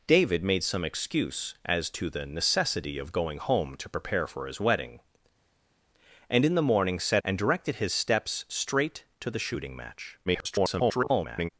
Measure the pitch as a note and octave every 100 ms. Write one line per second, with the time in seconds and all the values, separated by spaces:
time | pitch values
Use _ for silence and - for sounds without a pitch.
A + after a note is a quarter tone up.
0 | - E3+ D3 F2 F#2+ F#2+ - F#2+ D#2+ -
1 | - D#3+ E2 - - - - F2 D#2+ -
2 | F2 D2 C#2 D2+ - F#3+ E3 F2+ D2+ C#2
3 | C#2 F2+ E2 D2 - A#2+ D2 C2+ - E2+
4 | - G2 D2+ - C2+ C2+ G#2 A2 B1 A#1+
5 | _ _ _ _ _ _ _ _ _ _
6 | - - _ B2 D3 F3 C#3+ G#2+ F#2 F#2+
7 | - G#2 - F#2+ G#2 F3+ - B2+ G2 -
8 | - A2 - - - - - C3+ D#3 -
9 | _ _ - A2+ - D2+ C#2 B1+ A#1 -
10 | - - F2+ F2+ - - F#2 F#2 A#2 B2
11 | B2 B2 C#2+ A1+ E2+